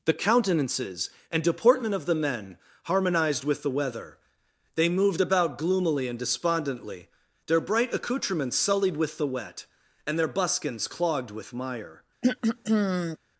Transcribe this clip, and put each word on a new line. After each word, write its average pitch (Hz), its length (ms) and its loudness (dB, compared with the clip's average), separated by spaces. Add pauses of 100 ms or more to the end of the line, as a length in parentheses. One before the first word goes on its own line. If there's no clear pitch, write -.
The 160 100 4
countenances 151 960 0 (200)
and 160 120 0
deportment 220 500 4
of 160 140 -2
the 170 80 2
men 117 420 -4 (280)
harmonized 170 580 2
with 143 180 0
the 147 80 -2
weather; 123 480 -4 (560)
they 170 160 2
moved 185 320 2
about 170 380 2
gloomily 160 500 0
and 120 100 -4
despondently, 120 920 -2 (380)
their 165 120 4
bright 226 340 0
accoutrements 175 640 -2
sullied 196 380 2
with 151 220 -2
the 147 100 0
wet, 120 380 -6 (420)
and 156 100 -2
their 160 120 2
buskins 131 580 -2
clogged 143 440 -2
with 104 200 -10
mire. 120 540 -8 (1300)